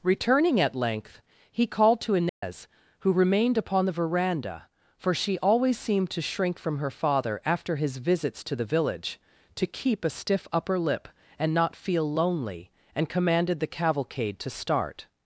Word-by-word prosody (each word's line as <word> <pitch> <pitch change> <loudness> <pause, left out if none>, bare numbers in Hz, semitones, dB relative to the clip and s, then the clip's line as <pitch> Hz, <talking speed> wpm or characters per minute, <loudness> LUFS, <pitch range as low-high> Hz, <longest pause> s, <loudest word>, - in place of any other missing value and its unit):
Returning 250 - +4
at 170 - +2
length, 115 -4 -4 0.3
he 235 0 +1
called 220 +2 +5
to 210 - +1
Inez, 170 - -3 0.3
who 190 - +3
remained 200 +7 +4
upon 190 -4 +1
the 190 - +1
veranda, 170 -2 -2 0.3
for 185 -1 0
she 190 +3 0
always 235 +5 +4
seemed 195 -5 0
to 170 - -3
shrink 180 +1 -1
from 150 -3 -4
her 140 -1 -2
father 135 -7 0
after 170 +1 0
his 145 -3 -2
visits 155 +2 -1
to 155 -3 -3
the 120 -2 -3
village, 160 +9 -1 0.3
to - - -1
"keep 235 -8 -2
a 165 - +2
stiff 195 +6 -2
upper 185 +3 0
lip" 160 -4 -1 0.3
and 155 +1 0
not 165 0 +2
feel 165 -5 -1
lonely, 145 - -2 0.2
and 155 +2 0
commanded 175 -1 +2
the 155 - -1
cavalcade 140 - -2
to - - -5
start. - - -3
170 Hz, 170 wpm, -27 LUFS, 150-190 Hz, 0.3 s, called